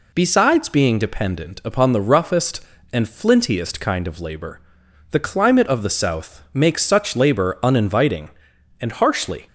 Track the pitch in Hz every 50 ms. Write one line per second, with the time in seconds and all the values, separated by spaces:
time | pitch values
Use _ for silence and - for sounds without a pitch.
0 | _ _ _ 170 180 180 - 202 208 269 330 320 - - - 147 139 127 113 107
1 | 110 101 - - 110 95 92 82 80 78 98 - - 117 - 131 131 131 123 104
2 | 98 107 135 160 165 - 180 170 - - - - - - - - - - - 120
3 | 113 - - - - 214 247 240 233 - 110 87 82 - - - - 110 95 90
4 | 85 87 80 85 85 80 78 78 82 80 - - - _ _ _ _ _ _ _
5 | - - - 151 - - - 190 202 240 254 254 233 - - 117 101 101 - -
6 | 104 90 82 80 - - - - - _ - 135 151 170 160 - - - 196 208
7 | 202 - - 117 131 147 135 101 92 92 - - - 123 135 120 107 98 104 110
8 | 143 143 98 78 76 - - - - _ _ _ _ _ _ _ - 113 - -
9 | 226 294 285 - - - 87 65 - _